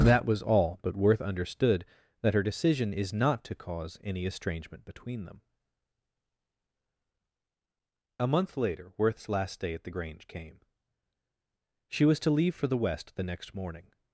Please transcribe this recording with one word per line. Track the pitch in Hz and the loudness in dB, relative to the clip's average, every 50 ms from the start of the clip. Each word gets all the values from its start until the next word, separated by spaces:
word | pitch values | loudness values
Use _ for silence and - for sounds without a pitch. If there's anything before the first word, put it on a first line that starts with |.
| 107 | 8
That | 117 120 123 - | 8 8 6 4
was | 117 110 104 | 2 0 0
all, | - - 110 101 87 82 90 - | 2 4 4 4 4 4 -2 -4
but | - 92 90 | -4 -4 -2
Worth | 98 98 104 110 107 | 4 4 4 4 4
understood | - 101 98 90 90 - - _ 135 123 104 87 - _ - _ _ _ _ _ | 0 -4 -4 -4 -4 -6 -2 _ 2 4 4 2 0 _ -20 _ _ _ _ _
that | - 110 101 | 0 2 2
her | 104 | 2
decision | 95 104 - - - 165 156 131 120 104 | 0 0 -4 0 2 2 2 2 -2 -2
is | 98 98 101 92 95 | -2 -4 -4 -4 -2
not | 104 120 147 135 113 _ | 0 0 0 0 -2 _
to | - 107 | -12 -12
cause | _ - 101 85 85 80 80 - - - | _ -8 -8 -6 -6 -6 -8 -12 -12 -10
any | 101 95 92 90 | -8 -6 -4 -4
estrangement | 92 - - - 95 82 82 85 - - - _ | -4 -6 -4 -6 -6 -6 -6 -10 -14 -18 -18 _
between | - - - - 120 123 113 90 | -18 -20 -14 -12 -10 -10 -10 -10
them. | 85 101 101 _ _ _ _ _ _ _ _ _ _ _ _ _ _ _ _ _ _ _ _ _ _ _ _ _ _ _ _ _ _ _ _ _ _ _ _ _ _ _ _ _ _ _ _ _ _ _ _ _ _ _ _ _ _ _ - | -12 -16 -20 _ _ _ _ _ _ _ _ _ _ _ _ _ _ _ _ _ _ _ _ _ _ _ _ _ _ _ _ _ _ _ _ _ _ _ _ _ _ _ _ _ _ _ _ _ _ _ _ _ _ _ _ _ _ _ -2
A | 123 | 0
month | 127 143 175 190 - - | 2 2 0 0 -2 -2
later | 139 123 101 82 - 90 92 _ | -2 -2 -2 -2 -4 -10 -18 _
Worth's | - 107 113 110 - - - | 2 2 2 2 0 -6 -4
last | 104 98 95 95 - _ | -2 -2 -2 -4 -6 _
day | - 85 82 | -6 -6 -6
at | 82 _ | -6 _
the | 92 | -8
Grange | 87 92 85 80 80 82 - | -6 -6 -6 -8 -10 -14 -18
came. | - - 87 80 80 - _ _ _ _ _ _ _ _ _ _ _ _ _ _ _ _ _ _ _ _ _ _ _ _ _ _ _ | -14 -14 -14 -14 -14 -20 _ _ _ _ _ _ _ _ _ _ _ _ _ _ _ _ _ _ _ _ _ _ _ _ _ _ _
She | - - 147 | 0 2 4
was | 151 156 - | 4 4 2
to | - 160 | 2 0
leave | 147 151 165 180 - | 2 2 0 0 -2
for | - - | -2 -4
the | 127 131 | -2 0
West | 120 113 92 80 - - - _ | 0 0 0 -2 -4 -8 -12 _
the | - 92 | -6 -6
next | 90 87 - - - - | -6 -6 -8 -12 -14 -10
morning. | 98 95 90 82 80 - _ _ _ _ _ | -8 -8 -8 -10 -12 -18 _ _ _ _ _